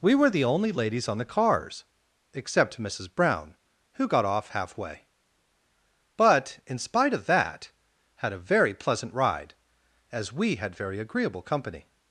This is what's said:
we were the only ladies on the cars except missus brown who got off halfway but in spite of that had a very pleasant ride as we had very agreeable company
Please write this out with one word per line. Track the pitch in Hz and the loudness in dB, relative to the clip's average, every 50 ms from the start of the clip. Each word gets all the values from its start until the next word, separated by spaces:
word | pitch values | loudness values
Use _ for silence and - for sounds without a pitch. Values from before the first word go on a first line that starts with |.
we | - 196 262 | 6 4 6
were | 277 294 269 | 6 6 4
the | 202 156 131 | 4 2 2
only | 120 135 180 214 220 | 2 2 2 0 0
ladies | 190 131 113 110 110 123 117 | 0 0 -2 0 -2 -2 -2
on | - 104 110 | -2 -4 -4
the | 120 - | -6 -2
cars | - 208 220 226 156 82 76 - - - - _ _ _ _ _ _ _ _ _ - | 0 2 4 4 4 2 0 -8 -16 -18 -20 _ _ _ _ _ _ _ _ _ -12
except | 135 - - - - - - - - | -12 -10 0 2 2 2 2 -2 -8
missus | 110 98 - - 95 | -8 -8 -6 -8 -12
brown | 87 _ - 175 160 113 80 76 76 - _ _ _ _ _ _ _ _ | -8 _ 0 2 2 2 0 -4 -12 -20 _ _ _ _ _ _ _ _
who | - 269 | -6 -2
got | - 156 127 104 | 2 2 2 2
off | 98 101 107 - - | 2 0 -2 -4 -4
halfway | - 104 92 90 - - 98 80 76 - _ _ _ _ _ _ _ _ _ _ _ _ _ _ _ _ _ _ _ _ _ _ _ | -6 -6 -6 -6 -8 -10 -10 -10 -12 -16 _ _ _ _ _ _ _ _ _ _ _ _ _ _ _ _ _ _ _ _ _ _ _
but | - 220 226 170 135 - - - - _ | 4 6 6 6 6 2 -4 -16 -18 _
in | - 131 120 | -10 -8 -8
spite | - - - 233 269 285 240 | -8 -2 0 0 2 2 0
of | 131 95 | -2 0
that | - 170 180 95 80 78 - - - _ _ _ _ _ _ _ _ _ | 2 2 2 2 -2 -6 -12 -18 -20 _ _ _ _ _ _ _ _ _
had | _ - 110 98 | _ -6 -6 -6
a | 92 | -6
very | 87 - 185 220 180 110 98 | -2 0 4 4 4 2 0
pleasant | - - 143 123 107 - 92 - | -2 -2 -2 -2 -2 -2 -6 -2
ride | 127 135 113 85 73 73 73 - _ _ _ _ _ _ _ _ _ _ _ | 0 2 2 0 -2 -8 -14 -20 _ _ _ _ _ _ _ _ _ _ _
as | - 113 104 95 117 | -8 -8 -8 -6 -4
we | 147 220 226 160 | -2 -2 -2 -2
had | 95 107 98 90 | -2 -6 -10 -8
very | - 104 95 95 101 | -8 -8 -6 -6 -8
agreeable | 113 110 - 247 247 160 95 92 - | -8 -6 -4 -4 -4 -4 -6 -8 -6
company | - 151 143 123 107 85 73 _ _ _ _ _ _ | -4 -4 -4 -4 -8 -12 -12 _ _ _ _ _ _